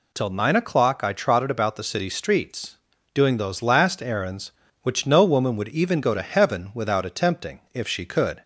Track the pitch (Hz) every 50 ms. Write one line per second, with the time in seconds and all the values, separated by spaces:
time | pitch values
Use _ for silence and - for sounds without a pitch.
0 | _ _ _ - 113 98 90 98 104 127 170 233 226 - - 143 120 123 135 -
1 | - 101 101 - - - 123 120 127 135 127 113 107 110 - - - - - 104
2 | 98 92 - - - - 208 170 76 - - - - - - _ _ _ _ _
3 | _ _ _ 139 139 135 127 110 104 98 95 - 120 117 123 143 175 180 - -
4 | 120 123 113 104 95 92 95 98 - - _ _ _ _ _ _ _ 131 123 -
5 | - 139 143 170 208 190 147 131 131 127 117 104 104 - 147 160 180 175 185 156
6 | 123 123 107 95 92 - - 196 208 139 104 85 87 98 107 120 110 104 101 95
7 | 92 92 - - 175 175 170 - - 80 - - _ _ _ 127 107 - - -
8 | 87 - - 160 131 90 76 - _